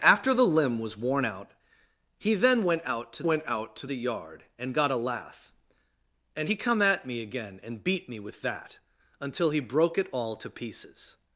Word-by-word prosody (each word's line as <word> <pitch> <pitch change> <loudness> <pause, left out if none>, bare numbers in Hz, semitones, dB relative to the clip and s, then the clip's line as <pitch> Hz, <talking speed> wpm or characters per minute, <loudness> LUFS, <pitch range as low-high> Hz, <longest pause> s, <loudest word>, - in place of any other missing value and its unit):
After 265 - +8
the 255 0 +6
limb 145 -8 +3
was 110 -1 -4
worn 130 +4 +1
out 100 -3 -6 0.7
he 220 +1 +2
then 250 +3 +5
went 170 -2 +2
out 115 0 -4
to - - -2
went 160 -2 +2
out 110 0 -4
to 135 - -4
the 140 0 -4
yard 120 -1 -5
and 125 +1 -5
got 145 -2 +3
a - - +1
lath, 120 +1 -6 0.8
and 155 +3 -2
he 215 - +3
come 230 +1 +2
at 195 -6 +5
me 120 -2 -4
again 105 -4 -8
and 115 -2 -10
beat 185 -7 0
me 115 - -8
with 105 0 -12
that - - -5 0.4
until 150 +3 +1
he 150 - +2
broke 160 +7 +2
it 195 - +2
all 115 -4 -3
to - - -8
pieces. 115 -4 -6
135 Hz, 200 wpm, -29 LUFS, 115-170 Hz, 0.8 s, After